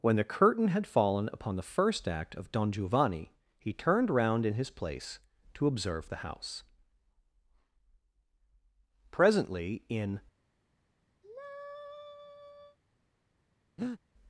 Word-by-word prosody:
When 115 -1 +4
the 105 - +3
curtain 210 - +5
had 205 +3 0
fallen 100 0 +2
upon 105 -4 -6
the 95 0 -7
first 200 +3 +1
act 80 0 -5
of 100 - -13
"Don 105 -3 0
Giovanni" 95 -5 0 0.3
he 110 - -5
turned 205 - +2
round 115 -2 +3
in 105 - -1
his 130 +2 -3
place - - -8 0.3
to 145 - +1
observe 95 - -3
the - - -8
house. - - -9 2.5
Presently, 110 - +3
in 105 -3 -4
110 Hz, 100 wpm, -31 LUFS, 100-145 Hz, 2.5 s, curtain